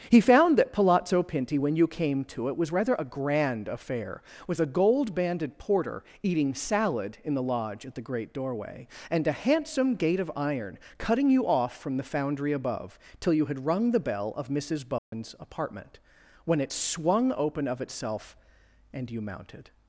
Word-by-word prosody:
He 235 Hz, -, +11 dB
found 290 Hz, -, +8 dB
that -, -, +4 dB
Palazzo 180 Hz, -2 st, +4 dB
Pinti, 150 Hz, -4 st, -2 dB
when 145 Hz, +2 st, +1 dB
you 165 Hz, 0 st, +5 dB
came 150 Hz, -4 st, -1 dB
to 120 Hz, -1 st, -6 dB
it, 140 Hz, -, -3 dB
was 165 Hz, -2 st, -1 dB
rather 215 Hz, +8 st, +2 dB
a 155 Hz, -, -4 dB
grand 140 Hz, -4 st, -1 dB
affair, -, -, -7 dB, 0.3 s
with 175 Hz, -2 st, -3 dB
a 165 Hz, -, +4 dB
gold 210 Hz, -, +3 dB
banded 175 Hz, -6 st, -2 dB
porter 195 Hz, -5 st, -1 dB, 0.2 s
eating 155 Hz, -9 st, +1 dB
salad 195 Hz, -, -1 dB
in 150 Hz, -, -2 dB
the 130 Hz, -2 st, -1 dB
lodge 115 Hz, -3 st, -3 dB
at 130 Hz, -, -14 dB
the 130 Hz, -, -8 dB
great 115 Hz, -3 st, -6 dB
doorway, 130 Hz, -6 st, -7 dB, 0.2 s
and 165 Hz, -1 st, 0 dB
a 155 Hz, -, -1 dB
handsome 285 Hz, -2 st, +2 dB
gate 170 Hz, -1 st, +1 dB
of 180 Hz, -5 st, -3 dB
iron 140 Hz, -, -4 dB, 0.2 s
cutting 260 Hz, +5 st, +2 dB
you 260 Hz, -2 st, +5 dB
off 125 Hz, 0 st, +1 dB
from 135 Hz, -4 st, -5 dB
the 135 Hz, -, -3 dB
foundry 145 Hz, 0 st, -2 dB
above 125 Hz, -9 st, -4 dB, 0.2 s
till 175 Hz, -, +2 dB
you 155 Hz, -1 st, +3 dB
had 140 Hz, -2 st, -6 dB
rung 195 Hz, +10 st, +2 dB
the 235 Hz, -, +4 dB
bell 105 Hz, -, -4 dB
of 145 Hz, -2 st, -7 dB
Missus 145 Hz, +1 st, -3 dB
Bowen's 115 Hz, -2 st, -8 dB
apartment, -, -, -9 dB, 0.5 s
when 165 Hz, -3 st, +2 dB
it 135 Hz, -, -4 dB
swung 190 Hz, +10 st, +2 dB
open 150 Hz, -1 st, -2 dB
of 125 Hz, +1 st, -4 dB
itself, 110 Hz, -7 st, -7 dB, 0.6 s
and 125 Hz, -3 st, -8 dB
you 115 Hz, -1 st, -6 dB
mounted. 105 Hz, -4 st, -12 dB
150 Hz, 185 wpm, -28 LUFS, 130-180 Hz, 0.6 s, He